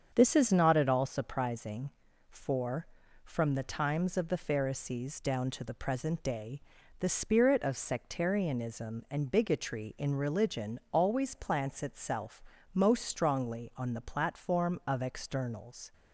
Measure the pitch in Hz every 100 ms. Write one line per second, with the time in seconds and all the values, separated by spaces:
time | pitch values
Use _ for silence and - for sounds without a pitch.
0 | _ - 247 311 254 185 165 156 135 127
1 | 135 - 123 - 123 120 110 107 139 _
2 | - _ _ - - 131 123 135 - -
3 | - - - - 147 135 131 - 147 156
4 | 180 - 165 180 - 143 135 135 - 123
5 | 131 - - 131 127 - 123 - - 131
6 | 160 165 135 113 110 139 - - - -
7 | 185 - - 220 254 277 139 131 - 123
8 | _ - 170 202 175 123 117 - 113 113
9 | - 143 139 202 226 151 - 113 107 -
10 | 143 139 143 165 220 - 104 117 _ 156
11 | 185 247 269 - - 156 139 - 139 -
12 | - 117 104 - - - - 185 196 233
13 | - - 160 135 120 117 120 - 123 117
14 | - - 165 - - 175 175 143 - 131
15 | 127 - - 135 123 113 123 - - -
16 | _